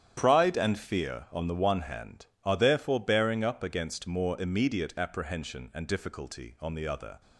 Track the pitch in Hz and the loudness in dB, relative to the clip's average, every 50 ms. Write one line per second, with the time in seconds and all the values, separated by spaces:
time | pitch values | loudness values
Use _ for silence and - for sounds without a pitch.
0 | _ _ _ - - 127 139 160 170 180 175 - 110 107 101 101 - - 107 92 | _ _ _ 2 6 8 8 8 6 4 2 2 2 2 0 0 -4 -2 -2 -2
1 | 80 67 64 60 - - - 87 85 85 87 90 95 101 98 92 80 - 67 58 | 0 -2 -4 -8 -12 -8 -6 -4 -2 -2 0 2 2 2 2 0 -2 -6 -8 -10
2 | 57 52 - - - _ _ _ _ 98 98 87 113 131 151 147 - - 135 123 | -10 -12 -16 -20 -20 _ _ _ _ -2 2 4 6 4 4 4 2 0 -2 0
3 | 104 - 107 110 110 113 113 110 110 117 123 - 95 90 - 90 82 78 - - | 2 2 4 4 4 2 2 0 0 -2 -2 -2 -6 -4 -2 -2 -4 -2 -6 -8
4 | - 90 87 90 90 90 87 - 95 90 90 101 127 139 123 92 78 71 - - | -6 -4 -2 0 0 0 0 -2 -2 -2 0 0 0 2 0 0 -2 -2 -2 -4
5 | 90 - - 92 82 - 90 82 73 - - 67 62 60 - 82 82 78 98 95 | -6 -4 -4 -6 -6 -4 -6 -6 -6 -8 -10 -12 -12 -10 -8 -8 -4 -2 -4 -4
6 | - 87 - - 69 65 - - 64 58 58 _ 78 80 80 78 78 76 71 - | -4 -8 -8 -8 -10 -10 -10 -14 -14 -16 -14 _ -8 -6 -4 -4 -4 -4 -4 -6
7 | 53 53 50 50 _ _ _ | -8 -14 -14 -18 _ _ _